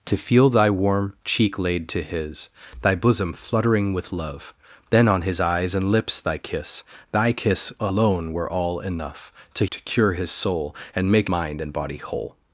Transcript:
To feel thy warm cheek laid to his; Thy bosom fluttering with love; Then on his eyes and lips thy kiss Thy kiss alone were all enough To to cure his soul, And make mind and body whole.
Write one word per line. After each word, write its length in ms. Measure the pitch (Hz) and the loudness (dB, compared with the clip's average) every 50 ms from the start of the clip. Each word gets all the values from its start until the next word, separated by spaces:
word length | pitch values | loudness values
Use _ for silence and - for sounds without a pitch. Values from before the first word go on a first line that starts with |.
| _ | _
To 120 | - 104 | -2 -2
feel 320 | - - - 120 120 135 135 | -2 0 4 6 6 6 6
thy 200 | 120 110 107 107 | 6 6 4 4
warm 440 | 101 92 98 98 98 101 101 95 - _ _ | 4 2 2 2 2 2 0 -4 -6 _ _
cheek 340 | - - - 113 98 - - | -4 2 2 2 2 2 -2
laid 280 | 90 90 87 90 80 80 | -2 0 0 -2 -4 -4
to 120 | - 92 | -6 -6
his; 480 | 78 76 90 82 78 76 78 - - - _ - - - - - | -6 -4 -6 -6 -6 -6 -8 -12 -14 -16 _ -20 -20 -20 -16 -2
Thy 140 | - 98 95 | 0 0 0
bosom 380 | 87 101 120 117 - 98 85 78 | 4 2 2 2 2 0 -4 -4
fluttering 600 | - - - - 110 110 117 113 104 101 98 95 | -8 -6 -2 -2 0 2 2 2 2 2 0 -2
with 180 | 90 - - | -4 -4 -6
love; 420 | 92 87 80 76 69 71 - - - _ _ - - _ _ _ | -6 -6 -6 -6 -8 -10 -14 -18 -20 _ _ -20 -20 _ _ _
Then 180 | - 113 120 | 4 6 6
on 140 | 113 95 90 | 6 4 2
his 180 | 82 95 90 85 | 2 -2 0 0
eyes 340 | 90 85 85 87 92 90 90 | 0 0 2 0 0 0 0
and 180 | 98 95 98 | 0 0 2
lips 280 | 107 110 - - - - | 2 0 0 0 -4 -2
thy 180 | - 85 80 | -2 -4 -4
kiss 460 | 76 - - - 80 - - - - - _ - - - _ | -4 -6 -6 -6 -6 -6 -6 -8 -8 -10 _ -20 -20 -14 _
Thy 200 | - 104 113 120 117 | 0 0 2 2 0
kiss 380 | - - 110 92 - - - - _ | 0 0 0 0 0 -2 -8 -6 _
alone 540 | 110 101 95 104 110 104 95 87 82 80 80 | -4 -2 0 2 2 2 2 0 -2 -4 -4
were 160 | 85 82 - | -4 -4 -2
all 300 | 85 90 87 87 87 85 | -2 -2 -2 -2 -4 -4
enough 520 | - 98 87 82 78 73 - - - - _ - - _ _ | -4 -4 -4 -4 -6 -8 -10 -14 -20 -20 _ -20 -20 _ _
To 120 | - 107 95 | -2 -2 -2
to 100 | - - | -2 -10
cure 320 | _ - - 123 110 101 87 | _ -2 2 2 2 2 2
his 160 | 85 90 85 | -2 -4 -2
soul, 460 | - - - 101 90 82 76 73 - - - - - | -2 -2 -2 -2 -2 -2 -4 -6 -8 -14 -18 -6 -4
And 160 | 92 95 95 | -2 2 4
make 200 | 104 107 101 98 | 2 2 2 2
mind 320 | 92 87 85 76 76 76 | -2 -2 -2 -4 -4 -6
and 120 | 78 76 | -6 -6
body 260 | 73 78 71 71 76 71 | -4 -4 -6 -6 -8 -10
whole. 360 | - - - - 53 - - _ _ _ | -8 -8 -6 -6 -6 -8 -12 _ _ _